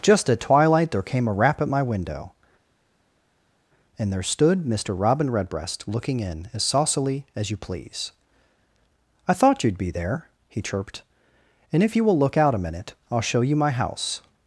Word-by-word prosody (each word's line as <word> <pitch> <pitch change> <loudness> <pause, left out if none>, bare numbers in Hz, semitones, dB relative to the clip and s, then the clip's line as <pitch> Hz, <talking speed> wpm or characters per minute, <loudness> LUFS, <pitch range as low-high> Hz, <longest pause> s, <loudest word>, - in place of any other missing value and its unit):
Just 205 -8 +5
at 115 -2 +3
twilight 160 +6 +5
there 100 -3 -2
came 125 0 -1
a 105 - 0
rap 135 +10 +3
at 150 - 0
my 140 0 +1
window, 105 -9 -6 1.6
and 100 -3 -3
there 95 -1 -4
stood 155 - +2
Mister 105 -2 -2
Robin 130 - +1
Redbreast, 100 -5 -4
looking 120 +5 -3
in 90 -1 -8
as 110 - -1
saucily 140 -1 +1
as 105 0 -4
you - - -3
please. - - -8 1.2
"I - - +6
thought 265 - +4
you'd 110 -8 0
be 90 -3 -4
there," 85 0 -5 0.2
he - - -7
chirped; 100 -1 -7 0.7
"and 170 +7 +4
if 225 +1 0
you 225 - +4
will 210 -5 +4
look 140 +1 +2
out 145 -4 +5
a - - -2
minute, 85 +3 -8 0.2
I'll 120 -1 0
show 120 +3 +1
you 145 +4 +2
my 150 0 +3
house." 125 -5 -3
125 Hz, 180 wpm, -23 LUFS, 105-150 Hz, 1.6 s, I